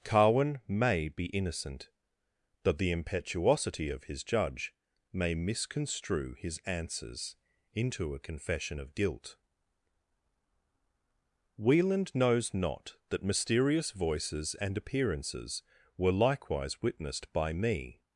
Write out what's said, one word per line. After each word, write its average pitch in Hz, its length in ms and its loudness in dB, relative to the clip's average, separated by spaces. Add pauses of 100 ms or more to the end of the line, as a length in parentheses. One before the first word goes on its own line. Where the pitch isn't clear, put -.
Carwin 123 640 6
may 98 420 2
be 87 180 -4
innocent, 85 600 -4 (720)
but 87 140 2
the 92 140 2
impetuosity 85 960 0
of 67 160 -8
his 67 180 -8
judge 80 500 -2 (400)
may 87 220 0
misconstrue 85 1000 -4
his 82 280 -6
answers 78 720 -6 (380)
into 104 420 -2
a 67 40 -10
confession 78 600 -6
of 69 160 -10
guilt. 90 420 -2 (2250)
Wieland 180 580 4
knows 123 380 4
not 87 440 -2 (120)
that - 140 -2
mysterious 127 680 2
voices 78 680 -2
and 98 160 -2
appearances 76 880 -4 (340)
were 92 160 4
likewise 95 720 2
witnessed - 500 -4
by 80 220 0
me. 85 460 -2 (140)